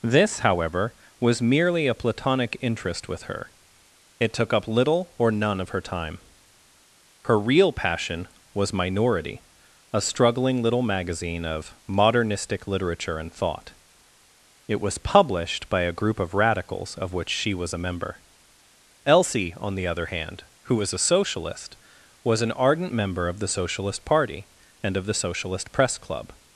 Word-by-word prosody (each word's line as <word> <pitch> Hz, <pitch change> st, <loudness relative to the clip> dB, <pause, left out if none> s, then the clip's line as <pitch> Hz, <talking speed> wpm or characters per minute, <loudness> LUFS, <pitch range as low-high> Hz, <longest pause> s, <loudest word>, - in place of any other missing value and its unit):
This, 145 Hz, -, +5 dB
however, 90 Hz, +6 st, +1 dB, 0.2 s
was 120 Hz, 0 st, +3 dB
merely 160 Hz, +7 st, +4 dB
a 125 Hz, -4 st, +2 dB
platonic 125 Hz, +1 st, -1 dB
interest 115 Hz, -8 st, -4 dB
with -, -, -8 dB
her. -, -, -9 dB, 0.7 s
It -, -, +1 dB
took -, -, 0 dB
up -, -, +2 dB
little 155 Hz, +10 st, +2 dB
or 115 Hz, -1 st, +4 dB
none 105 Hz, -2 st, 0 dB
of 90 Hz, -, -7 dB
her 95 Hz, -, -3 dB
time. 85 Hz, -4 st, -7 dB, 1.1 s
Her 115 Hz, -2 st, +5 dB
real 140 Hz, -, +6 dB
passion 85 Hz, -, -3 dB, 0.3 s
was 100 Hz, +1 st, -1 dB
Minority, 100 Hz, +6 st, 0 dB, 0.5 s
a -, -, +2 dB
struggling 125 Hz, +1 st, +3 dB
little 120 Hz, +2 st, +2 dB
magazine 85 Hz, -5 st, -3 dB
of 80 Hz, -1 st, -6 dB
"modernistic 105 Hz, 0 st, +2 dB
literature 90 Hz, -4 st, -3 dB
and 80 Hz, +1 st, -9 dB
thought." -, -, -5 dB, 0.9 s
It -, -, -2 dB
was -, -, -2 dB
published 95 Hz, -, +3 dB
by 95 Hz, -, +2 dB
a 85 Hz, 0 st, +1 dB
group 105 Hz, +5 st, -2 dB
of 95 Hz, -3 st, -3 dB
radicals 105 Hz, -2 st, 0 dB
of 95 Hz, -1 st, -7 dB
which 85 Hz, -2 st, -4 dB
she 105 Hz, -, 0 dB
was 90 Hz, -1 st, -5 dB
a 85 Hz, -1 st, -5 dB
member. 90 Hz, -1 st, -6 dB, 0.8 s
Elsie, 120 Hz, -, +5 dB
on 100 Hz, -1 st, -5 dB
the 95 Hz, -1 st, -3 dB
other 85 Hz, -1 st, -3 dB
hand, 80 Hz, -4 st, -7 dB, 0.2 s
who 125 Hz, -, +1 dB
was 100 Hz, -3 st, -1 dB
a 90 Hz, -, -4 dB
socialist, 185 Hz, +3 st, +1 dB, 0.5 s
was 115 Hz, 0 st, +2 dB
an 115 Hz, -1 st, +1 dB
ardent 145 Hz, +9 st, +2 dB
member 95 Hz, -6 st, -1 dB
of 90 Hz, +3 st, -5 dB
the 100 Hz, -, -3 dB
Socialist 95 Hz, +2 st, -2 dB
party -, -, +1 dB, 0.3 s
and 95 Hz, -1 st, -2 dB
of 95 Hz, -, -4 dB
the 105 Hz, -, -1 dB
Socialist 95 Hz, +1 st, -3 dB
Press -, -, +2 dB
Club. -, -, -9 dB
100 Hz, 155 wpm, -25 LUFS, 90-120 Hz, 1.1 s, real